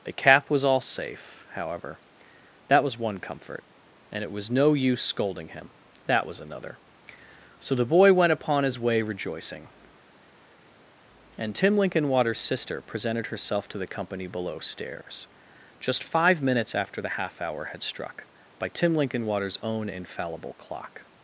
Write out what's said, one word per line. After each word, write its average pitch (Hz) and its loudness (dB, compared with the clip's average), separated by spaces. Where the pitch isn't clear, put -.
The - -8
cap 139 6
was 139 4
all 131 4
safe, - -6
however 82 -8
that 139 8
was 123 -2
one 110 -4
comfort - -12
and 107 -6
it 82 -8
was 104 -6
no 139 4
use 131 2
scolding 87 -4
him 80 -14
that 120 2
was 85 -10
another; 76 -12
so - -2
the 123 2
boy 196 10
went 180 6
upon 147 0
his 127 0
way 117 2
rejoicing, 85 -4
and 107 -4
Tim 208 4
Linkinwater's 139 2
sister - -2
presented 113 -4
herself 104 -2
to - -10
the 92 -4
company 92 -8
below 90 -6
stairs, - -8
just - 0
five 170 2
minutes 127 2
after 101 -2
the 95 -6
half 95 -6
hour 78 -6
had - -10
struck - -10
by 95 -4
Tim 165 2
Linkinwater's 107 0
own 113 -2
infallible 85 -8
clock. - -12